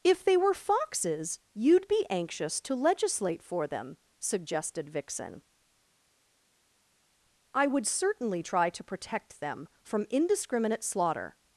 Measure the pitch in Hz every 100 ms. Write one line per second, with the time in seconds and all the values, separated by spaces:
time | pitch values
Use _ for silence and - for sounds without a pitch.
0 | 349 370 - 370 392 370 - 427 622 -
1 | 175 156 160 - _ 208 254 359 370 427
2 | - 185 170 - 160 - - 254 302 370
3 | 403 - 185 170 - 175 147 131 127 156
4 | _ _ - 196 160 156 - 170 151 151
5 | - - 90 90 _ _ _ _ _ _
6 | _ _ _ _ _ _ _ _ _ _
7 | _ _ _ _ _ - 285 269 214 -
8 | 381 427 233 175 160 185 180 - - 190
9 | - 220 _ - 147 120 156 _ - 214
10 | - 262 349 403 - 233 220 220 - 202
11 | 170 151 92 _ _